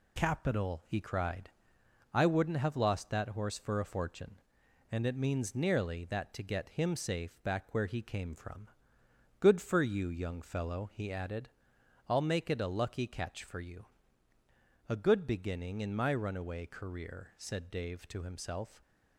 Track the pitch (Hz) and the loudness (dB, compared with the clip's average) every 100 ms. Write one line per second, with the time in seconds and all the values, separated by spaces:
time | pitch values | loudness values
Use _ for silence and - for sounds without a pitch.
0 | _ - 160 151 135 107 95 82 - 110 | _ 0 0 2 0 0 0 -4 -2 -4
1 | - 98 85 87 - _ _ _ _ _ | 0 0 0 -4 -12 _ _ _ _ _
2 | _ 117 165 160 160 156 151 143 110 95 | _ 4 6 6 2 2 0 4 4 4
3 | - 107 107 107 104 - - 104 98 98 | 0 -2 0 -2 -2 -4 0 0 0 0
4 | 85 - - - _ _ _ _ _ 113 | -2 -4 -12 -14 _ _ _ _ _ 0
5 | 120 127 135 135 110 123 175 175 87 85 | 0 2 2 2 0 0 4 4 2 -2
6 | 85 101 - - 98 98 - - 170 170 | -2 -4 -4 -10 -2 -2 -2 -2 0 0
7 | - 87 85 - - 95 - 113 98 117 | -2 -2 -4 -6 -2 -2 0 0 0 -2
8 | 110 101 87 82 - - 107 _ _ _ | -4 -6 -4 -8 -12 -14 -16 _ _ _
9 | _ _ _ _ 190 190 - 185 131 98 | _ _ _ _ 8 8 4 2 4 2
10 | 90 85 87 85 - 92 85 87 101 - | 0 0 -4 -4 -4 -2 -2 -4 -6 -6
11 | 104 95 92 107 127 _ _ _ _ _ | -4 -4 -4 -6 -8 _ _ _ _ _
12 | - 127 151 165 - 135 95 95 120 - | 0 2 4 0 0 0 0 2 0 0
13 | 120 - 82 - - 90 87 87 110 _ | -4 -2 -6 -6 -10 -8 -8 -12 -16 _
14 | _ _ _ _ _ _ _ _ - 110 | _ _ _ _ _ _ _ _ -6 0
15 | 180 214 143 107 95 90 87 101 104 101 | 4 4 4 -2 0 -2 -2 -2 -2 0
16 | 131 135 104 92 87 85 85 - 95 87 | 0 0 -2 -2 -4 -6 -8 -8 -8 -6
17 | 82 90 92 _ - 98 87 95 87 87 | -8 -10 -16 _ -6 -6 -4 -4 -4 -6
18 | - 95 90 87 - 87 110 - _ _ | -8 -6 -6 -8 -6 -6 -6 -12 _ _
19 | _ | _